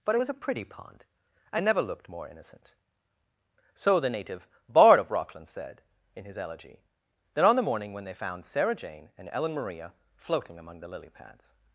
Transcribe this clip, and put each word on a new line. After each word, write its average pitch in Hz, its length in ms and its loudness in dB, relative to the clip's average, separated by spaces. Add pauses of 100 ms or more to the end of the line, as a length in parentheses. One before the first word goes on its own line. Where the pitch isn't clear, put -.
But 214 100 2
it 233 40 2
was 254 120 0
a 269 40 -6
pretty 165 300 -6
pond, - 400 -18 (480)
and 180 140 0
never 196 160 2
looked 90 260 -6
more 85 200 -12
innocent - 480 -20 (1040)
so 196 180 6
the 135 120 0
native 98 360 -8 (220)
"bard" 165 320 10
of 98 140 -2
Rockland 80 360 -4
said 67 360 -12 (320)
in 95 80 -14
his 98 120 -14
elegy 82 440 -10 (560)
that 156 80 4
on 226 120 8
the 254 60 2
morning 107 320 -2
when 101 120 -8
they 95 80 -8
found 90 340 -8
Sarah 196 280 0
Jane 78 440 -12
and 92 160 -14
Ellen 156 200 -4
Maria 92 380 -8 (240)
floating - 420 -6
among 85 220 -16
the 85 80 -14
lily 87 220 -12
pads. - 460 -20 (180)